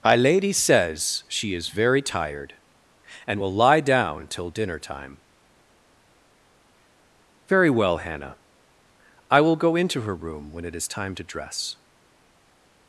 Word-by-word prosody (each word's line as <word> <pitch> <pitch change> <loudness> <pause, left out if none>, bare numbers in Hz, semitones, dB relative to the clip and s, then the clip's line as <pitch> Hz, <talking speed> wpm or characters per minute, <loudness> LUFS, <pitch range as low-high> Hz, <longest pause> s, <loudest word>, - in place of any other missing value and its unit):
"My - - +7
lady 185 +12 +3
says 80 - +2
she 110 -5 -3
is 85 -2 -5
very 120 +10 +2
tired, 70 - -6 0.7
and 100 - -3
will 95 -1 -4
lie 120 +9 +6
down 130 -5 0
till 85 -1 -8
dinner 90 -3 -6
time." 70 0 -14 2.3
"Very 185 -4 +5
well, 105 -10 +2
Hannah. 75 -5 -11 0.9
I 140 - +7
will 160 +1 +3
go 165 0 +1
into 170 -7 -1
her 100 -3 -5
room 75 -3 -13
when 85 0 -13
it 85 0 -11
is 85 -1 -4
time 95 -3 -8
to - - -12
dress. - - -8
100 Hz, 135 wpm, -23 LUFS, 80-140 Hz, 2.3 s, My